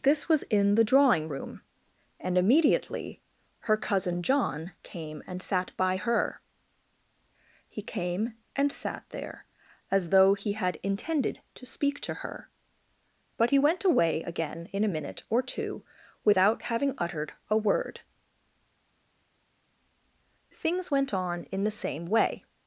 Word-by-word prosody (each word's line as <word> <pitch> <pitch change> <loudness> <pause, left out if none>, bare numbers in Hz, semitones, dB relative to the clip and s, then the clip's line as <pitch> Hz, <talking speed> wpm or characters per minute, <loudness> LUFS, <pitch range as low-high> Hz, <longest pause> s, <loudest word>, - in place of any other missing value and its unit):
This 290 +2 +3
was 315 -3 +4
in 205 -2 +3
the 225 - +6
drawing 240 - +4
room, 140 -3 -7 0.6
and 180 0 -1
immediately 260 - +2 0.4
her 215 -1 +3
cousin 185 -4 -1
John 185 - 0
came 155 -3 -8
and 180 0 -5
sat 185 -1 -1
by 185 0 +1
her. 230 +5 0 1.3
He 210 - -7
came 205 +2 -3 0.2
and 280 0 +2
sat - - -3
there, - - -8 0.5
as 195 -4 +1
though 195 0 +7
he 200 0 -3
had 185 -5 -2
intended 240 - -1
to 255 - -12
speak 285 +2 -1
to - - -4
her; - - -8 0.9
but 230 +3 +3
he 280 - +5
went 310 +7 +3
away 170 - +3
again 165 0 -5
in 200 +2 0
a 200 -6 0
minute 155 - -5
or 235 +3 +4
two 255 - -5 0.4
without 205 +1 +4
having 260 +4 0
uttered 155 -3 -3 0.2
a 215 - +3
word. 215 -2 0 2.5
Things 355 +1 -2
went 275 -3 +1
on 180 -2 -2
in 195 +1 -3
the 215 0 +2
same 165 +3 -2
way 215 +6 +1
200 Hz, 140 wpm, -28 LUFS, 180-255 Hz, 2.5 s, though